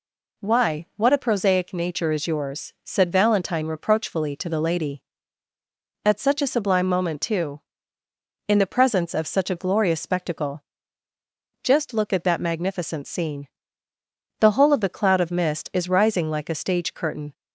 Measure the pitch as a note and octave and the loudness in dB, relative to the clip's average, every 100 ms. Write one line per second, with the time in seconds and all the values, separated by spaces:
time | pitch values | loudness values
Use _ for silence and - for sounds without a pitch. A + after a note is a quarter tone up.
0 | _ _ _ _ G3 A#3+ G3 D#3 - - | _ _ _ _ -2 0 0 -2 -10 0
1 | A3+ C#4+ - G3+ G3 F#3 F3 F3 F3 - | 2 2 2 2 2 2 0 -4 -4 -2
2 | E3 D#3 E3+ D#3 C#3 C#3 - _ - - | -2 -2 -2 -2 -2 -8 -14 _ -6 0
3 | F3+ F#3 A3 G#3 - E3 D#3 D#3 - G#3+ | 2 4 2 2 0 -4 -4 -4 0 0
4 | - E3 D3+ C#3+ - D#3 D#3+ F3 D3+ B2+ | 0 -4 -2 -4 -4 -2 0 0 -2 -6
5 | _ _ _ _ _ _ _ _ _ _ | _ _ _ _ _ _ _ _ _ _
6 | G#3 G#3 C4+ C#4+ C4+ A#3 G3+ F#3 F#3 F#3 | 0 2 0 0 -2 -2 0 0 2 0
7 | F3+ D3+ - G3+ D3+ C#3+ _ _ _ _ | -2 -4 -2 -2 -2 -8 _ _ _ _
8 | _ _ _ _ - G#3 G3 - C4 G3 | _ _ _ _ 0 2 2 2 2 2
9 | E3+ D#3+ D#3+ - F3+ F3 F#3 G#3 G3 D#3+ | 0 -4 -2 -2 -2 -4 0 0 2 0
10 | - F3+ - D#3+ C#3+ D3 _ _ _ _ | -2 -4 -4 -4 -6 -6 _ _ _ _
11 | _ _ _ _ _ _ - D4 - A3 | _ _ _ _ _ _ 2 2 2 -4
12 | G#3+ F#3 F#3 E3+ E3+ E3 F#3 F#3 E3 D3+ | -2 0 0 0 -2 -2 -4 -4 -6 -8
13 | - - D#3+ C#3+ C#3+ _ _ _ _ _ | -6 -6 -4 -6 -12 _ _ _ _ _
14 | _ _ _ _ G#3+ G#3 D4 C#4 G3+ - | _ _ _ _ 2 6 4 4 0 0
15 | G3 F#3 E3+ F3 E3 D3+ - F#3 F3 F#3 | 2 2 2 0 0 -2 -4 -4 0 2
16 | A3 F#3+ D#3 D3+ D3+ D#3+ - F3+ E3+ - | 2 2 -2 -4 -4 -6 -2 -2 -2 -4
17 | D#3+ C#3+ D3 _ _ | -6 -4 -10 _ _